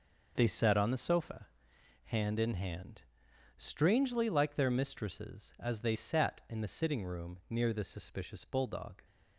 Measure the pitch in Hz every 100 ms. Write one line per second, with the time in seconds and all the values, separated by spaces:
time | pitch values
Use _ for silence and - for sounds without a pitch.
0 | _ _ _ - 117 - 110 104 107 127
1 | - 170 - - - _ _ _ - _
2 | - 113 104 107 113 98 95 85 87 -
3 | - _ _ _ - - - - 160 233
4 | 269 240 233 160 147 - 131 123 139 -
5 | 104 - 95 95 - - 120 110 113 110
6 | - 160 127 - - 110 107 - 160 135
7 | 92 87 85 90 _ 117 120 107 98 -
8 | - 98 90 101 - 131 123 90 80 92
9 | _ _ _